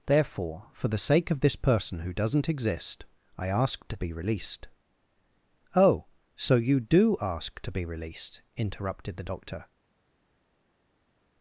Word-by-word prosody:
Therefore 110 - 0
for - - -3
the 110 - -1
sake 155 +11 +5
of 155 - 0
this 140 -5 +4
'person 105 - +1
who 90 +2 -6
doesn't 125 - +1
exist', 115 - -1 0.3
I 95 - -5
ask 125 +8 0
to 115 - -8
be 85 -3 -6
released." 85 +1 -2 1.1
"Oh! - - +6 0.3
So 130 - +5
you 130 +3 +3
do 185 - +5
ask 95 -6 -4
to - - -8
be 95 -2 -4
released?" 80 -1 -7
interrupted 95 -3 -6
the - - -9
Doctor. - - -10
110 Hz, 135 wpm, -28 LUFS, 90-135 Hz, 1.1 s, Oh